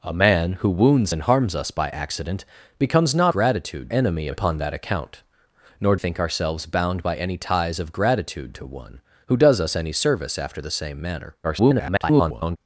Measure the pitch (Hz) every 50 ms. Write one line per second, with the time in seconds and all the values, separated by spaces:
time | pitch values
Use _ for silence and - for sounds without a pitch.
0 | - 85 82 87 95 104 98 85 85 87 95 - - 104 90 85 110 135 147 135
1 | 107 87 85 78 76 - 123 135 131 95 78 73 69 - - 82 76 73 - 73
2 | 73 - - - 76 80 92 101 - _ - - - _ _ _ 143 131 - 160
3 | 165 143 135 165 180 180 - 98 107 127 117 95 - - - 73 65 65 - 131
4 | 131 101 85 80 78 71 - - 98 87 80 78 76 73 73 78 - - 104 85
5 | 67 - - - _ _ _ _ _ _ _ _ _ - _ _ - 101 101 90
6 | - 87 82 - 87 82 - - 87 80 80 80 - - - 90 90 90 92 92
7 | 82 90 82 - 87 92 92 82 - - 90 87 85 85 85 87 85 76 - 95
8 | 101 117 131 110 - - - 80 69 65 67 - - 65 67 67 58 50 60 64
9 | _ _ _ _ _ - 127 117 151 147 135 92 82 80 - 87 80 80 78 -
10 | - 147 139 90 76 - - - 73 73 - 80 73 - - - 78 76 71 71
11 | 78 87 87 76 - - - _ - 82 78 92 107 135 139 117 - - 92 98
12 | - - 151 143 - 160 - - - 85 87 - _